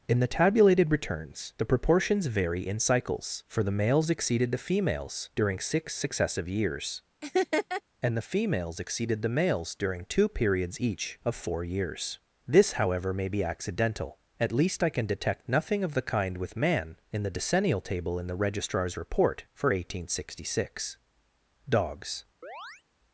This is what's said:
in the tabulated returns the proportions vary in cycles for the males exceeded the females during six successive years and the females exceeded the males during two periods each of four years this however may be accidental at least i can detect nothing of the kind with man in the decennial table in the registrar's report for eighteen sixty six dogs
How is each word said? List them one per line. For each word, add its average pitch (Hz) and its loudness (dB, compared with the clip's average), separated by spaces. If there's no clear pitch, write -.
in 123 4
the 123 4
tabulated 185 6
returns 78 -4
the - 0
proportions 185 4
vary 92 0
in 104 -2
cycles - 0
for - 0
the 98 2
males 123 2
exceeded 123 0
the - -2
females 110 -2
during 98 2
six - -4
successive - -2
years 95 -2
and 117 0
the 113 -2
females 135 -2
exceeded 110 -4
the 117 0
males 123 -2
during 90 -4
two 208 2
periods 92 0
each - -4
of 120 0
four 85 -4
years 90 -4
this 185 6
however 92 0
may 95 -2
be 98 0
accidental 90 -2
at 113 0
least 156 2
i 160 2
can 113 -2
detect 101 -2
nothing 175 0
of 151 -4
the 131 2
kind 95 0
with 90 -6
man 110 -2
in 104 -2
the 98 -2
decennial 135 0
table 87 -2
in 87 -4
the 90 -4
registrar's 98 0
report - 0
for 131 2
eighteen 90 -4
sixty - -6
six - -6
dogs 92 0